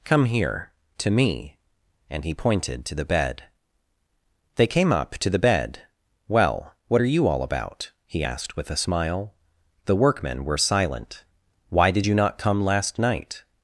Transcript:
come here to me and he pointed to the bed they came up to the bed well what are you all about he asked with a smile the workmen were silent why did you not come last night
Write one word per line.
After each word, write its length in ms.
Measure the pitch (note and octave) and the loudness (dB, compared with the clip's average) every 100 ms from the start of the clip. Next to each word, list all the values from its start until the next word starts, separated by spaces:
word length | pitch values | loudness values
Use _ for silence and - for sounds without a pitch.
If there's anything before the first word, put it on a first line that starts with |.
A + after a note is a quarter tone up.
come 220 | - D3+ | 2 2
here 460 | B2 A#2 D2 G1+ - _ _ - | 4 2 0 -4 -10 _ _ -6
to 140 | - | 0
me 460 | A2 B2+ C2 D2+ _ _ _ _ _ _ | 2 2 -2 -10 _ _ _ _ _ _
and 140 | D2+ | -8
he 100 | D#2 | -6
pointed 500 | D#2+ A#2+ G2+ - B1 | -2 0 0 -2 -10
to 100 | - | -8
the 100 | D2+ | -8
bed 380 | D2+ E2+ C2+ A#1+ - _ _ _ _ _ _ _ _ _ _ | -2 0 0 -6 -18 _ _ _ _ _ _ _ _ _ _
they 120 | - A#2 | 0 2
came 240 | E3 F#3 | 4 2
up 260 | F#2 C#2 - | 2 -2 -4
to 100 | G2 | -2
the 100 | F#2 | 2
bed 420 | A#2+ F2+ A1 - - _ _ _ - | 4 2 -2 -12 -20 _ _ _ 0
well 460 | A2 E2 G1+ - _ _ | 2 4 0 -10 _ _
what 140 | A#2 | 2
are 60 | A#2+ | 4
you 220 | D#3+ A#2+ | 2 2
all 160 | C2+ | 0
about 480 | C2 C2+ G1+ - - _ _ | -2 -4 -6 -12 -18 _ _
he 180 | E2+ | -4
asked 340 | B1+ B1+ - | -4 -6 -8
with 140 | - - | -10 -6
a 60 | - | -4
smile 560 | - F2 E2 F2+ G#2 _ _ _ _ _ | -2 -2 -2 -4 -8 _ _ _ _ _
the 100 | - | 0
workmen 500 | G2 C#3 - C#2+ B1+ | 4 2 2 -6 -6
were 120 | C#2 D2 | -4 -2
silent 680 | - G2+ F2 B1+ - - _ _ _ _ _ | 0 0 0 -4 -12 -20 _ _ _ _ _
why 220 | F2 F2+ | 2 4
did 160 | F#2+ | 2
you 80 | G2+ | 2
not 240 | G#2 G#2 - | 2 2 0
come 260 | G#2+ G2+ | 0 0
last 340 | G2 G2+ - - | 0 0 -2 -2
night 460 | A#2 G2+ - - _ _ | -2 -2 -8 -18 _ _